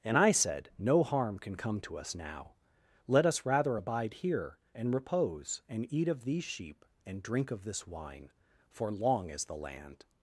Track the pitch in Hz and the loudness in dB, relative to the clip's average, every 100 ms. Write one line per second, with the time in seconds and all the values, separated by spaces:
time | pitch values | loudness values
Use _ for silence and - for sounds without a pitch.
0 | 110 127 214 - 90 71 - - 104 160 | 4 6 8 6 2 0 -8 -4 4 6
1 | 160 139 117 101 104 92 113 104 - 82 | 6 2 0 -4 -8 -6 -2 -4 -4 -10
2 | 73 90 78 76 - _ _ _ _ _ | -8 -8 -8 -10 -12 _ _ _ _ _
3 | - 131 165 - 131 139 143 113 95 117 | 4 6 6 2 2 2 2 0 -2 -2
4 | 113 - 185 143 78 - _ 117 120 131 | -4 -4 -2 -2 -4 -12 _ -4 0 0
5 | 131 180 131 78 71 - - 110 120 147 | 0 0 0 -2 -8 -10 -6 -6 -2 0
6 | 165 143 120 165 - - 82 - _ _ | 0 -2 -2 -4 -4 -10 -10 -14 _ _
7 | - 95 92 123 135 107 104 98 - 82 | -10 -10 -2 0 0 -4 -6 -8 -8 -10
8 | 76 69 69 _ _ _ _ - 107 101 | -10 -12 -18 _ _ _ _ -4 -4 2
9 | 117 120 90 76 - 76 76 67 73 69 | 2 2 -2 -6 -6 -6 -8 -10 -14 -18
10 | - _ | -20 _